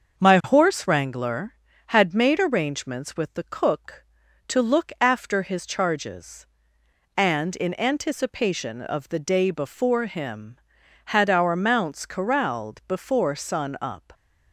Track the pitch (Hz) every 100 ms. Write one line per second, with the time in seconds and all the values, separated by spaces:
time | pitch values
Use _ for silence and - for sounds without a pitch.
0 | _ _ 190 190 - 277 349 - - 151
1 | 135 123 123 117 208 _ _ _ - 226
2 | 190 202 247 320 370 226 151 143 - 123
3 | 139 - 156 - - - 233 156 - -
4 | _ _ _ _ - 254 226 294 - -
5 | 247 254 - 202 185 185 - - 180 156
6 | 113 90 - - _ _ _ _ _ _
7 | _ - 196 151 165 175 175 - 240 285
8 | - - 262 - 214 170 120 117 117 147
9 | - 165 143 185 190 165 139 - 247 240
10 | 226 170 135 107 107 120 _ _ _ _
11 | - 214 202 180 175 170 208 247 165 -
12 | - - 196 277 190 120 110 113 - 113
13 | - 262 160 147 - 170 143 139 131 95
14 | _ - _ _ _